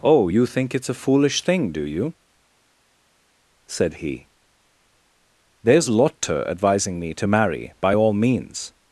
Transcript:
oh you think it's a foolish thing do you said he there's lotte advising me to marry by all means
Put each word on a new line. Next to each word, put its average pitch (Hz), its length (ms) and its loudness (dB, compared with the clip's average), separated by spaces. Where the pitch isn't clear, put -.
oh 127 260 4
you 110 180 2
think 131 300 -4
it's 127 140 -6
a 123 100 -6
foolish 139 440 0
thing 175 280 -2
do 76 140 -6
you 87 300 -6
said 85 340 -4
he 67 280 -10
there's 135 280 4
lotte 107 580 0
advising 98 500 -2
me 82 140 -8
to 107 140 -4
marry 101 560 0
by 98 160 2
all 107 180 2
means 107 600 -4